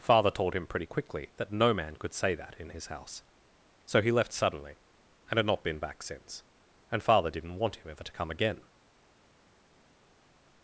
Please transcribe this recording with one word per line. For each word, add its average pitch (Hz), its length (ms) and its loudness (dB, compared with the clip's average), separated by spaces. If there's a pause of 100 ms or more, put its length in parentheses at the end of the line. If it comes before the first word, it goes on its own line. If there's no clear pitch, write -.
Father 110 300 6
told 92 240 0
him 90 100 -4
pretty 85 220 -4
quickly - 500 -6
that 104 140 -6
no 110 240 4
man 80 200 -6
could - 160 -8
say 95 220 0
that 73 240 -8
in 82 140 -14
his 82 160 -12
house; - 340 -12 (640)
so 113 160 4
he 110 100 2
left 117 220 2
suddenly 71 440 -2 (520)
and 110 80 0
had 110 80 2
not 101 180 0
been 78 140 -2
back 78 240 -8
since, - 400 -12 (500)
and 113 120 -2
father 98 260 4
didn't 82 280 -8
want 107 180 -2
him - 160 -18
ever 76 120 -16
to - 80 -12
come 82 200 -6
again. 95 300 0 (2000)